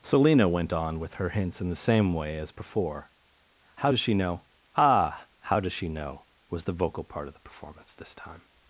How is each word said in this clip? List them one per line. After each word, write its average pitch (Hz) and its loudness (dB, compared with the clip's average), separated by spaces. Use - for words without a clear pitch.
Selina 139 6
went 85 0
on 80 -2
with 82 -10
her 92 -2
hints 90 -2
in 90 -2
the 87 -2
same 104 2
way 78 -4
as 78 -8
before. 76 -6
"How 143 0
does 131 2
she 113 0
know 92 0
ah, 120 2
how - 0
does 92 -2
she 87 -6
know?" 78 -10
was 85 -8
the 90 -4
vocal 82 -4
part 73 -10
of 69 -16
the - -20
performance - -20
this - -16
time. - -18